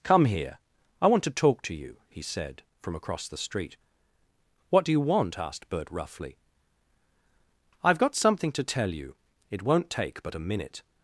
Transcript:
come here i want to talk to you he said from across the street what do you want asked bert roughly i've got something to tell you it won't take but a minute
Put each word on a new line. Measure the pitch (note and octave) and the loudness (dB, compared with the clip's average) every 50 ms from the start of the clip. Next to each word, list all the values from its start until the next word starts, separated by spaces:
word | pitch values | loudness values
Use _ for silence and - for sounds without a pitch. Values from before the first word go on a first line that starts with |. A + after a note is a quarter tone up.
| - | 4
come | - F#3 F#3 D#3 | 6 6 6 8
here | A#2+ G2 E2 C#2+ C2 - _ _ _ _ _ _ _ _ _ | 6 2 -2 -4 -6 -10 _ _ _ _ _ _ _ _ _
i | F3 | 4
want | G3+ A#3+ - - | 4 4 4 2
to | D#3+ | -2
talk | C3 - - D3 B2 - - | -2 2 2 2 2 2 -6
to | - F2 | -10 -10
you | D2+ C#2 A#1+ A1+ _ _ _ | -10 -10 -14 -16 _ _ _
he | _ E2 | _ -14
said | - - - F#2 D#2+ C#2 C2 - _ _ _ _ | -12 -8 -6 -6 -8 -8 -10 -16 _ _ _ _
from | - F#2 E2+ | -8 -8 -8
across | F2+ - - F2+ D#2+ - | -8 -6 -8 -8 -8 -8
the | - - | -12 -10
street | - - - - G2+ F2+ - - _ _ _ _ _ _ _ _ _ _ _ _ _ _ _ _ _ _ _ | -10 -10 -6 -6 -6 -6 -6 -12 _ _ _ _ _ _ _ _ _ _ _ _ _ _ _ _ _ _ _
what | - F#3+ E3 | 4 4 4
do | D#3+ | 4
you | D#3 D3 | 0 2
want | C#3+ C#3+ F#3 G#3+ B2+ F2 - | 2 2 2 2 0 0 -4
asked | - E2 D#2 D#2 - - _ | -6 -8 -8 -8 -14 -10 _
bert | - E2 D2 - | -6 -6 -6 -6
roughly | E2+ E2+ D2+ - - - D2 C#2 - _ _ _ _ _ _ _ _ _ _ _ _ _ _ _ _ _ _ _ _ _ _ _ _ _ _ _ _ _ - | -8 -8 -8 -8 -10 -12 -12 -12 -12 _ _ _ _ _ _ _ _ _ _ _ _ _ _ _ _ _ _ _ _ _ _ _ _ _ _ _ _ _ 4
i've | E3+ F3 | 4 4
got | E3 - C#4+ - | 4 2 0 2
something | - - A3 G#3+ F3+ - D#3 - | 4 4 4 4 4 -2 -4 -2
to | - C3+ | -4 -6
tell | - - C3 A2 F#2+ E2 | -4 -2 -2 -2 -2 -2
you | D2+ C#2 B1+ - _ _ _ _ _ _ _ | -6 -8 -12 -16 _ _ _ _ _ _ _
it | G#2+ F#2+ | -10 -4
won't | G2 B2+ D#3 E3+ E3 - | 0 2 2 2 0 -2
take | - - G2 C#2+ - - | -4 -4 -4 -4 -6 -10
but | - E2 - | -12 -8 -8
a | D#2+ | -6
minute | D#2+ F2+ G#2+ G2+ D#2 C2+ - - _ _ _ _ | -4 -4 -4 -4 -4 -8 -12 -20 _ _ _ _